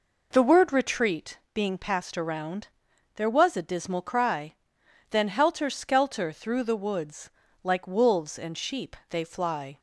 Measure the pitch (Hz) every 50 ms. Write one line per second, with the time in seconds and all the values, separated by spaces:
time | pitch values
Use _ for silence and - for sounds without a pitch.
0 | _ _ _ _ _ _ - 262 247 240 320 359 370 277 269 269 247 - - -
1 | 240 214 170 151 _ - - _ _ _ _ 214 208 196 190 185 - - 196 180
2 | 175 - - 180 165 165 160 156 156 160 175 208 - _ _ _ _ _ _ _
3 | _ _ _ - 214 220 220 285 339 359 - 196 160 - 185 170 - - 185 180
4 | 180 - - 247 247 233 185 147 147 156 _ _ _ _ _ _ _ _ _ _
5 | _ _ - 214 208 202 185 226 294 339 - - 302 269 - - - - 269 262
6 | 285 277 - - 185 156 151 - - 220 240 254 247 220 226 202 196 208 208 180
7 | 156 151 151 - - - _ _ _ _ _ _ - 180 185 180 - 185 185 214
8 | 247 240 208 170 151 151 - - - 165 165 - - - 277 262 175 - - -
9 | _ _ - 170 160 - - - 180 170 160 147 139 135 143 _